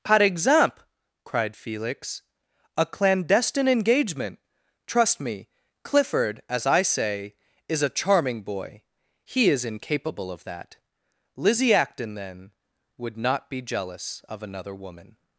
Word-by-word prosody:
"Par 215 0 +6
exemple!" 205 - +4 0.4
cried 110 -4 -2
Felix. 110 +1 -7 0.5
"A 165 - +3
clandestine 195 - +2
engagement? 250 +3 +2 0.5
Trust 235 -2 +3
me, - - -7 0.3
Clifford, 275 - +1
as 125 0 -2
I 135 - +5
say, 105 - -1 0.3
is 155 -2 -1
a 145 - +2
charming 150 - +1
boy. 100 -1 -9 0.4
He 250 -7 +3
is 130 -4 +1
incapable 120 -1 -5
of 90 -1 -12
that. 85 - -12 0.6
Lizzie 230 +4 +4
Acton, 110 -3 0
then, 95 0 -12 0.5
would 120 -2 -8
not 125 +4 -2
be 130 -2 -6
jealous 90 -7 -6
of 110 -1 -11
another 95 -1 -9
woman." 95 -3 -16
125 Hz, 125 wpm, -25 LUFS, -, 0.6 s, Par